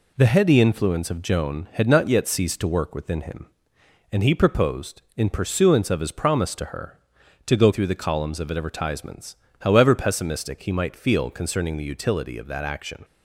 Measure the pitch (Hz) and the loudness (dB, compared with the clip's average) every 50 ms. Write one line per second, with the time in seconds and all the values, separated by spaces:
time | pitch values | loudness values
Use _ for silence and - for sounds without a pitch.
0 | _ _ _ - 131 113 120 190 208 180 151 120 113 113 107 - 107 95 85 85 | _ _ _ 4 4 6 6 4 6 6 6 6 6 4 4 2 0 0 0 -2
1 | 82 - 87 85 90 - 95 87 76 71 71 76 92 - - - 113 113 143 160 | -4 -6 -8 -8 -2 -2 0 0 0 -2 -4 -8 -8 -8 -4 -2 2 4 4 4
2 | 147 - 127 104 - - - - 90 85 - - - 85 82 87 76 - - 73 | 4 2 2 2 2 0 -4 -2 -2 -4 -2 -4 -4 -2 0 -2 -2 -4 -8 -12
3 | 71 - 85 78 - - - - - _ _ _ _ _ _ _ _ _ _ _ | -6 -6 -6 -6 -6 -8 -12 -14 -16 _ _ _ _ _ _ _ _ _ _ _
4 | _ _ - 101 98 131 156 - 190 170 - - 92 73 64 65 - - - - | _ _ -2 2 2 2 4 4 2 2 4 2 0 0 0 -6 -10 -14 -18 -20
5 | _ _ _ - 110 98 - - 92 - - - 190 185 165 113 98 - 95 78 | _ _ _ -2 -2 -2 -2 -4 -6 -4 0 4 4 6 6 4 2 0 -2 -4
6 | 80 76 - - - 151 156 131 92 - - - - - - 50 - - _ _ | -4 -8 -6 -4 -2 0 0 0 -2 -4 -6 -10 -10 -10 -10 -14 -14 -14 _ _
7 | _ _ _ _ _ _ _ _ _ - 131 104 113 107 95 - 101 90 92 - | _ _ _ _ _ _ _ _ _ -2 2 6 6 4 4 2 -2 -2 -4 -4
8 | - 87 80 76 76 76 78 82 82 73 78 82 80 82 - - 82 78 73 - | -2 -4 -2 -2 -4 -4 -6 -8 -6 -6 -6 -6 -6 -8 -8 -6 -6 -6 -6 -8
9 | - - - - - - - _ _ _ _ _ - 101 101 113 127 139 123 - | -10 -16 -16 -16 -18 -20 -20 _ _ _ _ _ 0 4 6 6 6 6 4 2
10 | - 104 92 - 92 82 78 - - 71 69 - - 104 92 90 90 - - - | 0 -4 -4 -4 -4 -6 -6 -6 -8 -12 -12 -8 -6 -6 -4 -4 -4 -6 -8 -6
11 | - 135 110 80 65 62 - - 87 85 - 95 87 82 78 76 73 71 71 - | -2 0 0 0 0 -4 -8 -8 -8 -4 -4 -4 -4 -4 -4 -6 -8 -8 -10 -6
12 | - 123 104 82 65 64 60 57 57 67 69 71 73 73 73 - - - - - | -4 -4 -4 -4 -6 -8 -12 -12 -10 -10 -10 -8 -6 -8 -8 -10 -12 -14 -16 -16
13 | - _ _ _ | -20 _ _ _